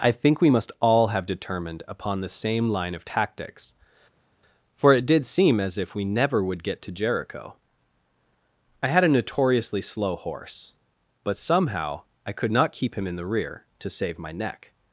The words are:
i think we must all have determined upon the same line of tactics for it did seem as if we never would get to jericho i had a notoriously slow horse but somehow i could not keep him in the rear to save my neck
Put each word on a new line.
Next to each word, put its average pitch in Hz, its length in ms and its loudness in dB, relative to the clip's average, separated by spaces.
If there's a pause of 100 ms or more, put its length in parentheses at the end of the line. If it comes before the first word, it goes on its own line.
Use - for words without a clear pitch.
i 120 80 4
think 147 300 2
we 165 80 8
must 123 240 4 (100)
all 113 280 6
have 98 180 -4
determined 87 640 -6
upon 98 320 -4
the 92 80 -6
same 113 400 -2
line 87 240 -2
of 85 140 -10
tactics - 720 -6 (1040)
for 139 160 8
it 123 140 4
did 151 180 4
seem 156 340 4
as 98 200 -2
if 92 160 -6
we 101 100 -2
never 113 380 0
would 92 200 -4
get 98 200 -6
to - 80 -10
jericho 98 640 -6 (1300)
i 131 60 0
had 175 140 4
a 175 60 4
notoriously 127 720 2
slow 98 340 -4
horse - 600 -12 (480)
but 101 120 -2
somehow 101 680 -2 (240)
i 104 60 -6
could 113 180 -2
not 131 220 2
keep - 220 -4
him 98 120 -4
in 87 80 -4
the 87 100 -6
rear 95 400 -4 (140)
to 98 100 -6
save 85 300 -4
my 80 140 -10
neck 98 400 -10 (200)